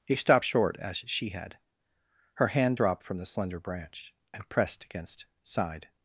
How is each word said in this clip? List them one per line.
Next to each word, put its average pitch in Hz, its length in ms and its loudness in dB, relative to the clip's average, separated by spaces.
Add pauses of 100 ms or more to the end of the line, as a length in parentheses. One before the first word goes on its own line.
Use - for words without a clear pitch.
He 139 100 4
stopped 127 300 6
short 101 360 2
as - 180 -8
she - 320 -4
had. 90 280 -10 (760)
Her 123 120 4
hand 127 300 2
dropped 101 280 2
from 92 160 -6
the 90 80 -8
slender 92 340 -4
branch, - 540 -10 (200)
and - 160 -14
pressed - 340 0
against - 420 -10 (160)
side. 80 460 -4 (160)